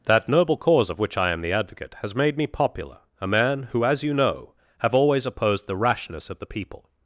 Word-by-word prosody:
That 110 +1 +4
noble 160 +3 +3
cause 165 0 +3
of - - -7
which 105 - -2
I 90 -2 +2
am 85 -1 -4
the 85 - -3
advocate - - -4
has 100 -1 -7
made 145 +2 +1
me 150 -2 0
popular, 70 - -4 0.2
a 95 - -6
man 120 +5 +1
who 120 -1 0
(as 140 +3 +1
you 150 -1 -1
know) 135 -1 -1 0.2
have 115 +2 +1
always 135 -1 +3
opposed 105 -4 -1
the 95 - -5
rashness 120 +5 -2
of - - -12
the - - -12
people. - - -11
120 Hz, 230 wpm, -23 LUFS, 105-140 Hz, 0.2 s, That